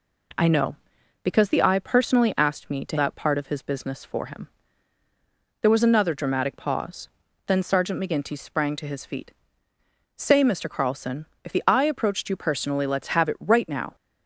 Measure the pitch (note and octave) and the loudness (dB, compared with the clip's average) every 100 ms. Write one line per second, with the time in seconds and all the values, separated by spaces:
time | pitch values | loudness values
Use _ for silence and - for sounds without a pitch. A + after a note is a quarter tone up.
0 | _ _ _ - E3 D#3 C#3+ D3+ _ _ | _ _ _ 0 4 4 2 -4 _ _
1 | _ _ - A3 G#3 - F#3+ F#3+ - B3 | _ _ 0 2 4 4 4 2 2 0
2 | - B3 A#3 - D3+ - - C#3 - D3+ | 4 2 2 2 0 0 -6 -6 -2 0
3 | C#3+ - D3+ C#3+ - C#3+ - C#3 C3+ C3+ | 0 0 0 0 -2 -6 -4 -6 -6 -10
4 | - - C3+ - - _ _ _ _ _ | -8 -8 -8 -10 -16 _ _ _ _ _
5 | _ _ _ _ _ _ G#3+ A3 A#3 A3+ | _ _ _ _ _ _ 2 4 4 4
6 | F#3 D3 C3+ C3 C3+ - - C3+ - - | 2 -2 -2 0 -2 -4 -4 -4 -4 -12
7 | - _ _ _ - F#3+ F#3 F#3 F3+ E3+ | -18 _ _ _ -2 -2 2 0 0 -4
8 | F#3+ D3 - C#3+ - - D3 D3 D3 C#3+ | -2 -4 -4 -10 -6 -2 -2 -4 -8 -10
9 | - C3+ - _ _ _ _ _ _ _ | -8 -12 -12 _ _ _ _ _ _ _
10 | _ - - C#4+ C4+ F#3 - - C3 C#3 | _ -16 2 4 4 -2 -6 -4 -4 -4
11 | - C#3 D#3 _ - - - A3+ D4 C#4 | -8 -8 -12 _ -6 -2 2 2 0 0
12 | G#3+ G3 - F#3+ - C#3+ C#3+ C#3+ C#3 C3+ | -2 -4 -6 -4 -2 -2 -4 -2 -2 -4
13 | - E3+ D#3 - D#3 A#3 - C#3 C2+ _ | -2 0 0 -2 2 2 2 -6 -6 _
14 | _ _ | _ _